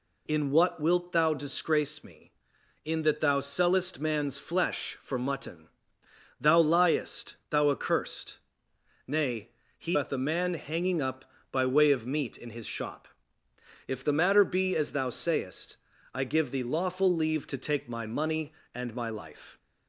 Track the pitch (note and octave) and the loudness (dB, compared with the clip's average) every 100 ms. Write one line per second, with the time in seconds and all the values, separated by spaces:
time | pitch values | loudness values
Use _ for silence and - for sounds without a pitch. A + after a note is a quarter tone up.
0 | _ _ - D3+ C#3+ C#3+ F3 F3 D#3 F3 | _ _ -4 -2 2 4 4 2 2 2
1 | F3 E3+ D#3+ D3 C#3 - - D3+ D3 - | 2 0 0 0 -2 -2 0 0 2 -2
2 | G2+ D#2 D#2+ _ _ _ _ _ D3+ D#3+ | -6 -20 -20 _ _ _ _ _ -4 0
3 | D3+ D3+ D3 C#3 C3+ - F3 F#3 - B2+ | 0 2 2 2 2 2 4 4 2 0
4 | D#3 D3+ C#3+ - - F3+ C#3 - - - | -2 0 0 -4 -2 0 0 -2 -8 -10
5 | - B2+ C3 C3+ - E2 D#2 _ _ _ | -6 -2 -2 -2 -6 -8 -20 _ _ _
6 | _ - - _ D3 E3+ D#3 E3+ F3+ C#3 | _ -20 -20 _ 4 6 6 4 4 2
7 | - - - - _ D3+ D3 C#3 - E3 | -2 -6 -8 -12 _ 2 2 0 0 0
8 | - - - - _ _ _ _ _ _ | 0 -8 -10 -14 _ _ _ _ _ _
9 | - D3+ C#3+ A#2 G2+ _ _ _ - F3 | -4 -2 0 -4 -10 _ _ _ -2 -2
10 | C3 C3 C3+ E3 F3+ E3 - E3 F3+ F3 | 0 -2 -2 -2 -2 -4 -4 -2 0 0
11 | C3 B2+ - _ _ C3+ B2+ C3+ D3+ C3 | -2 -4 -18 _ _ 0 2 4 4 4
12 | A2+ D3+ B2 - A#2 A2+ A#2 - A#2 D#2 | 0 -2 -2 -6 -10 -6 -4 -2 -4 -8
13 | - _ _ _ _ _ - - - C3 | -18 _ _ _ _ _ -20 -18 -8 -4
14 | D3+ D3 F3+ G3+ E3+ F#3 F#3 E3 C3+ C#3 | 0 0 4 4 4 2 0 0 0 -2
15 | C3 - E3+ D#3 F#2 - - - _ _ | 0 2 2 0 -2 -10 -12 -14 _ _
16 | _ B2+ C3 D#3 C#3 C3 A#2+ D3+ F#3 - | _ -6 0 0 0 -2 -2 -2 -2 0
17 | F#3+ E3+ D#3+ D#3 C3 C3+ - D3 C3+ A#2 | 2 2 0 -2 -4 -6 -2 -2 -2 -6
18 | A2 B2 D#3 D#3+ D3+ _ _ B2 B2 A2+ | -4 -2 -2 -2 -6 _ _ -8 -6 -4
19 | A#2 G#2+ D#2+ - - - _ _ | -6 -6 -10 -16 -20 -20 _ _